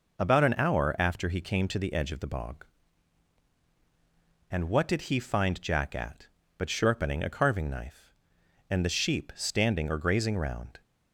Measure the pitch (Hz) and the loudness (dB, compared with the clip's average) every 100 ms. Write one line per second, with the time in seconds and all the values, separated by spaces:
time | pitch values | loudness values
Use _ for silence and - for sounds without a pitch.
0 | _ - 95 135 143 - 160 101 73 - | _ -4 4 6 6 2 2 2 2 2
1 | 87 - 90 92 - 95 95 101 98 - | 0 0 -2 -2 -2 0 0 -2 -2 -2
2 | 73 71 73 69 58 67 - _ _ _ | -4 -6 -6 -6 -6 -12 -18 _ _ _
3 | _ _ _ _ _ _ _ _ _ _ | _ _ _ _ _ _ _ _ _ _
4 | _ _ _ _ _ 92 82 123 165 165 | _ _ _ _ _ -2 2 0 2 -2
5 | - 131 - 104 95 90 - 78 69 67 | 0 -2 0 2 2 0 0 0 0 -6
6 | 57 - - _ _ _ - - 113 117 | -8 -12 -20 _ _ _ -6 2 2 2
7 | 76 73 87 - 143 95 73 65 58 - | 0 0 -4 0 0 2 -2 -4 -10 -16
8 | - _ _ _ _ _ _ 95 87 - | -20 _ _ _ _ _ _ 0 2 0
9 | - 117 - - - - 110 90 76 78 | 0 0 -4 -6 -2 2 2 2 0 0
10 | 87 104 110 101 73 60 60 - _ _ | 2 2 0 -2 -2 -6 -12 -18 _ _
11 | _ | _